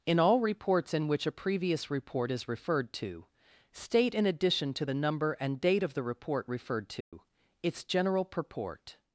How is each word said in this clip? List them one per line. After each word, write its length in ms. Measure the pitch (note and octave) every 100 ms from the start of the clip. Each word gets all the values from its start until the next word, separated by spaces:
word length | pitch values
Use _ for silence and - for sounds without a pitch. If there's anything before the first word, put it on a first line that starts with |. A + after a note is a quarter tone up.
In 160 | - E3+
all 200 | E3+ B3
reports 560 | A3 G#3 - F#3 -
in 120 | D#3 D3+
which 200 | D3 D#3
a 40 |
previous 600 | - F#3+ F#3+ F3+ D#3+ -
report 400 | C#3+ - C3 B2
is 160 | B2 -
referred 440 | A#2 - D3+ B2
to, 320 | - G#2 E2+ - _ _ - _
state 440 | - - A#3 B3
in 100 | G#3+
addition 480 | G3+ D#3 F#3 - C#3+
to 120 | C3+
the 120 | C#3+
number 380 | C3+ D3+ D#3 D#3 C#3+
and 180 | C#3 C3+
date 240 | F3 G3+
of 100 | F3+
the 100 | C#3
report 420 | A#2+ A#2+ - C#3 A2+
referred 440 | B2 - A#2 G2
to, 320 | - - - _ _ _ _
its 200 | E3+ -
general 440 | - F3+ F#3+ F#3+ F#3
purport. 720 | - D#3 - F#2+ D#2 - - _